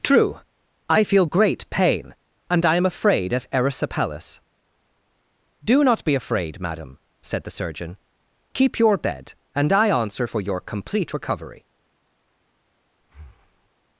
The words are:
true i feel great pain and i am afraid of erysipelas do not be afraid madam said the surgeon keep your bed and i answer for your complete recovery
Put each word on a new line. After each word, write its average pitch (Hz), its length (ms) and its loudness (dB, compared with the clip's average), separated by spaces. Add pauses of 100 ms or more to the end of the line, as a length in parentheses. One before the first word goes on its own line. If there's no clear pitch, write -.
true 147 360 4 (500)
i 185 140 4
feel 196 220 4
great 170 460 0
pain 98 440 0 (360)
and 175 160 2
i 165 100 4
am 180 100 2
afraid 127 460 0
of 127 180 -4
erysipelas 127 880 -2 (1200)
do 254 220 4
not 247 200 2
be 147 100 2
afraid 87 460 -2
madam 80 380 -8 (240)
said - 220 -6
the - 120 -10
surgeon 85 420 -6 (560)
keep 262 240 0
your 220 180 4
bed 69 380 -8 (200)
and 147 180 2
i 214 180 2
answer 120 360 0
for 113 160 -2
your 92 200 -2
complete 160 560 -4
recovery 80 520 -8 (2250)